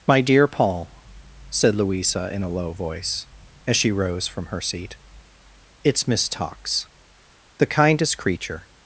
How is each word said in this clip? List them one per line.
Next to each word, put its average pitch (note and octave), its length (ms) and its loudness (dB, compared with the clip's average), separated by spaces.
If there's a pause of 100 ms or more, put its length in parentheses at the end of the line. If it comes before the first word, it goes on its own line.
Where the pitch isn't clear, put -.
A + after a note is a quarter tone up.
"My C3+ 120 6
dear C3+ 280 6
Paul," F#2 560 -2 (480)
said A2 240 2
Louisa F#2+ 580 -2
in G2 80 -4
a F2+ 80 -4
low F2 240 -4
voice, E2+ 540 -6 (400)
as A#2+ 100 2
she A2 140 2
rose F#2 360 -2
from F2+ 200 -8
her F2 140 -6
seat, - 360 -8 (880)
"it's - 240 2
Miss A#2 200 0
Tox. - 600 -6 (720)
The D3 80 4
kindest D#3 500 2
creature! F2 540 -4 (140)